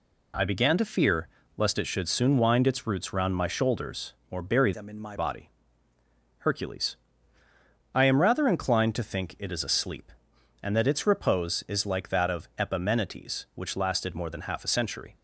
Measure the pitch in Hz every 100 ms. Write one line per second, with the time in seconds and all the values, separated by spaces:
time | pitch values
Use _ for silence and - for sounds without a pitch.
0 | _ _ _ 90 98 101 127 180 220 -
1 | 123 82 - _ _ - 107 - 87 -
2 | 87 - 123 139 113 120 131 127 - 95
3 | - 95 95 92 87 - 131 113 69 -
4 | - _ _ 92 90 120 123 101 104 107
5 | 107 101 80 57 - _ _ _ _ _
6 | _ _ _ _ 156 - 78 50 - -
7 | _ _ _ _ _ _ _ _ _ 131
8 | 135 135 185 254 285 185 - 113 113 110
9 | 110 95 90 - 95 85 85 - 95 78
10 | - - _ _ _ _ 104 110 113 147
11 | 208 196 - 92 85 - - 101 101 92
12 | - 92 87 87 - - 101 90 92 117
13 | 98 - - - - - 90 98 95 92
14 | 92 87 85 78 - 82 - - 113 -
15 | - _